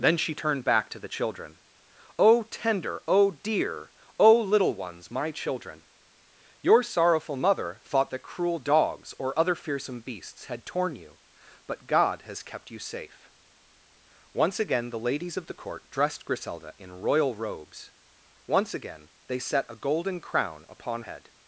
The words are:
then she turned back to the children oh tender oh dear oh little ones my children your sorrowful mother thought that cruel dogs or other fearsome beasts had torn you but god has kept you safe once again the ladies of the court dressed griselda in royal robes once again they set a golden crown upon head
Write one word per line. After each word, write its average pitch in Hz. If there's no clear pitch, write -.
then 165
she 156
turned 143
back 113
to 113
the 98
children 92
oh 220
tender 156
oh 196
dear 127
oh 220
little 196
ones 87
my 143
children 107
your 220
sorrowful 165
mother 127
thought 135
that -
cruel 175
dogs 117
or 131
other 165
fearsome 131
beasts -
had 120
torn 180
you 78
but 123
god 139
has -
kept -
you 110
safe -
once 165
again 123
the 113
ladies 151
of 170
the -
court 87
dressed 147
griselda 85
in 92
royal 135
robes 101
once 190
again 82
they 127
set 139
a 113
golden 165
crown 85
upon 117
head 80